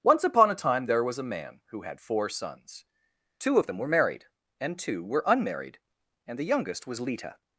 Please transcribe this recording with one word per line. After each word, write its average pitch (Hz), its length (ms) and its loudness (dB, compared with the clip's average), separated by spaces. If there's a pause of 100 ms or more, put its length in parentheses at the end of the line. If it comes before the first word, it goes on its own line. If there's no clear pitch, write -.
Once 311 200 4
upon 240 260 8
a 196 60 -2
time 131 320 0
there 117 160 4
was 123 160 -2
a 127 140 -6
man 69 340 -10
who 104 160 -10
had 73 180 -10
four 104 300 -2
sons: - 560 -12 (520)
two 269 220 2
of 185 80 6
them 92 140 -6
were 131 100 -4
married 131 380 0 (320)
and 165 180 -6
two 90 280 -6
were 123 200 -2
unmarried 90 540 0 (480)
and 120 100 -10
the 160 140 -4
youngest - 340 -4
was 120 140 -10
Lita. 120 380 -8 (220)